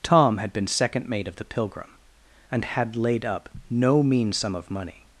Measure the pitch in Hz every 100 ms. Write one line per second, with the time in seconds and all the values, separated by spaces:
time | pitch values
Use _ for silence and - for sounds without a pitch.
0 | - 170 139 107 107 104 98 - 120 127
1 | 117 110 95 90 - - 107 85 - -
2 | _ _ _ _ _ 123 113 - 117 117
3 | 117 117 117 92 - - - 120 127 147
4 | 139 127 110 - - 90 - 98 87 -
5 | - _